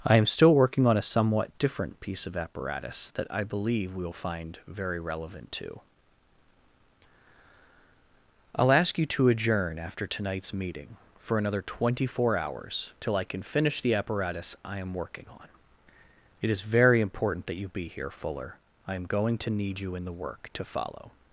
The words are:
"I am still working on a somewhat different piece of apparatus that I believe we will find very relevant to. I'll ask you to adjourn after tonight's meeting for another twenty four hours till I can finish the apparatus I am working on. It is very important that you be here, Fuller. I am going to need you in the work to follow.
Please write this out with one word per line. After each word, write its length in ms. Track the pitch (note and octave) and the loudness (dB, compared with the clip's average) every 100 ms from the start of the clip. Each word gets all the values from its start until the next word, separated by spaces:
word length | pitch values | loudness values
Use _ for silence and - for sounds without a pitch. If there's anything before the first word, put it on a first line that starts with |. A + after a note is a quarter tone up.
"I 100 | - | 6
am 100 | A2+ | 6
still 280 | G#2+ - D#3+ | 6 8 8
working 340 | D3 B2+ - B2 | 8 6 6 4
on 100 | G#2+ | 4
a 60 | |
somewhat 540 | - A#2 A2 G#2+ - _ | 4 2 4 2 -2 _
different 400 | C#3 - E2 - | -2 -2 -8 -6
piece 260 | - F#2+ | -6 -4
of 100 | F#2+ | -2
apparatus 760 | F2+ D#2+ - C2+ C#2 B1+ - - | -4 -6 -6 -6 -6 -6 -4 -4
that 120 | - - | -4 -4
I 140 | G2+ | -4
believe 500 | G#2+ G#2 G#2+ A#2 F#2 | -4 -2 0 0 -2
we 100 | F#2 | -4
will 100 | F2 | -6
find 440 | - F2+ E2+ E2 E2 - | -6 -6 -6 -8 -12 -14
very 320 | G2+ F#2 E2+ | -6 -4 -4
relevant 520 | E2 D#2+ D#2+ F2+ A#1+ | -4 -6 -8 -12 -10
to. 260 | - G1+ G1+ _ _ _ _ _ _ _ _ _ _ _ _ _ _ _ _ _ _ _ _ _ _ _ _ _ _ _ | -8 -8 -12 _ _ _ _ _ _ _ _ _ _ _ _ _ _ _ _ _ _ _ _ _ _ _ _ _ _ _
I'll 160 | - C3 | 2 6
ask 260 | C#3+ F3 - | 6 4 0
you 80 | |
to 240 | D#3 - B2+ | 0 4 6
adjourn 480 | A2+ A2+ G#2+ F2 D#2+ | 6 2 2 0 -4
after 300 | E2 - | -8 -8
tonight's 480 | G2 - G2 F#2+ - | -6 -2 -2 -2 -2
meeting 420 | G2 F#2 D2+ C#2+ - - - | -4 -4 -6 -12 -18 -20 -20
for 160 | - A2 | -2 0
another 240 | G#2 G2+ | 0 -2
twenty 440 | - - A#2+ B2 | -4 -2 0 0
four 320 | C3 - A#2+ F#2+ | -2 0 2 2
hours 560 | D2+ B1+ - - - - | -2 -8 -6 -6 -8 -6
till 160 | - G2+ | -2 -2
I 80 | |
can 180 | F#2+ F#2+ | -2 -8
finish 380 | - D3 D3+ - | -2 0 2 2
the 120 | B2 | 2
apparatus 600 | G#2+ - G#2 F2+ E2+ - - | 2 0 -2 -2 -4 -6 -6
I 160 | F#2 G2 | -8 -6
am 140 | F#2 | -4
working 320 | F2+ D#2+ - - | -6 -6 -10 -18
on. 180 | - - _ _ _ _ - - _ _ _ | -20 -20 _ _ _ _ -20 -20 _ _ _
It 80 | A2 | -2
is 120 | G2+ | -2
very 400 | G#2+ A#2 B2+ A#2 | 2 6 8 8
important 440 | G2+ - G#2+ F2 - | 2 0 -2 -2 -6
that 120 | F2+ | -6
you 80 | G2 | -6
be 220 | G2 E2+ | -8 -8
here, 200 | - C#2 | -8 -10
Fuller. 460 | - E2+ C#2 B1+ - _ _ - | -6 -6 -6 -10 -14 _ _ -8
I 80 | |
am 100 | F#2 | -6
going 320 | F2+ G#2 A2+ A#2 | -2 0 2 0
to 100 | - | -2
need 320 | G#2 G2+ F#2+ | -2 -2 -4
you 140 | F#2+ | -6
in 100 | F2+ | -6
the 80 | F2+ | -6
work 360 | F2 D2+ A1+ - | -6 -8 -10 -14
to 100 | - | -10
follow. 480 | - - G1+ G1+ - _ _ | -6 -6 -6 -10 -18 _ _